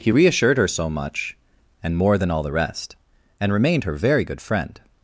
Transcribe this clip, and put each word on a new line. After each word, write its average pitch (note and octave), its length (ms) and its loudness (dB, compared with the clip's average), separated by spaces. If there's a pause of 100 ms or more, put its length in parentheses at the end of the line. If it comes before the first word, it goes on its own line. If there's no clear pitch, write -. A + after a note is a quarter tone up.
He A2+ 100 2
reassured C#3 460 4
her G#2 120 2
so E2 200 -4
much, D2 480 -8 (480)
and E2+ 100 -2
more F#2+ 220 4
than F#2 140 0
all D#2+ 120 -2
the D2 120 -6
rest, - 420 -4 (420)
and G2+ 140 -2
remained B2+ 320 0
her D#2 140 -4
very A#2 260 0
good C#2+ 160 -8
friend. - 400 -6 (240)